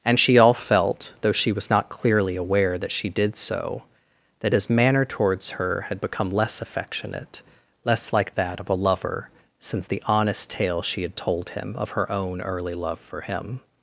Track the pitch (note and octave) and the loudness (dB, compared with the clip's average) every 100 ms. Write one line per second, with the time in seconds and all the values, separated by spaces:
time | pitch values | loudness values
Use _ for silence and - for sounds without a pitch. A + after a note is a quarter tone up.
0 | A#2+ A#2+ - B2 A2+ A#2+ - G2+ G2 - | 2 4 6 8 8 6 2 4 4 -2
1 | - - G#2+ G2+ A#2 G2+ - G#2 - - | -10 -4 0 2 2 0 2 0 0 -2
2 | A2+ G#2+ F#2+ F2+ F2+ G2 F#2+ F2+ F2 - | 2 2 2 -2 0 2 2 -2 -2 -4
3 | G2 F2+ G#2 - - F#2 E2 - - _ | -2 0 0 2 -2 -2 -6 -8 -12 _
4 | _ _ _ _ G#2 G#2 - A#2 B2 C3+ | _ _ _ _ 0 0 2 2 4 2
5 | C3 - G2+ F#2+ - - F#2 F2+ - F#2+ | -2 0 0 2 -4 -4 -4 -4 -6 -6
6 | G2+ - F#2+ G2 A2 - - F#2 - - | -6 -4 -2 0 0 0 -2 -8 -6 -8
7 | - F#2+ - - - _ _ _ A#2+ A2+ | -8 -10 -12 -18 -20 _ _ _ 0 2
8 | - G#2+ F#2+ - F2+ F2+ G2 F#2 G2 F#2 | 4 2 0 -2 -4 -6 -2 2 2 2
9 | E2+ F2 - _ _ _ - G#2 - G2 | -2 -6 -10 _ _ _ -6 -4 -4 -6
10 | - G#2+ G#2 - - - F#2+ E2+ - - | 0 2 2 0 -2 -2 -2 0 -2 -2
11 | E2+ - - F2 F2+ - G#2 - - - | -4 -6 -4 -4 -4 -8 -8 -8 -6 -4
12 | G2 G2+ F#2 F2+ F#2 F#2 F2+ F2 E2 E2 | -2 -4 -4 -6 -6 -6 -6 -4 -6 -8
13 | - D#2 - F#2 G2 B2+ _ _ | -10 -12 -6 -6 -6 -12 _ _